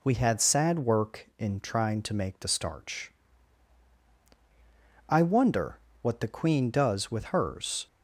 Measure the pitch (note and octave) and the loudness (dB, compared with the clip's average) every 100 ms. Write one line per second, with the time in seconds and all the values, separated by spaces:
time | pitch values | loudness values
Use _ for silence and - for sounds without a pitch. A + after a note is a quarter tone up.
0 | C#3 A#2 A#2+ A2 - C#3+ D#3+ E3+ A#2+ A2 | 0 2 2 2 2 2 2 0 2 2
1 | G#2+ - - _ A2 G2 - A#2 A2 G#2+ | 0 -8 -20 _ -4 -4 -2 -2 0 -2
2 | G#2 G#2+ F#2+ - - - E2+ C#2+ - - | -4 -4 -4 -6 -6 -4 -4 -8 -12 -12
3 | - _ _ _ _ _ _ _ _ _ | -14 _ _ _ _ _ _ _ _ _
4 | _ _ _ _ _ _ _ _ _ _ | _ _ _ _ _ _ _ _ _ _
5 | - D#3 E3+ A3 C4 G#2+ C#2+ - _ _ | 0 2 4 4 4 2 -2 -10 _ _
6 | A#2+ A#2 A2+ - E3 D3+ B2 C#3+ C3+ G2 | -4 -2 -6 -2 2 2 2 2 2 0
7 | - A2+ - F#3 F2 - - - - _ | -4 -6 -2 -2 -2 -6 -8 -8 -10 _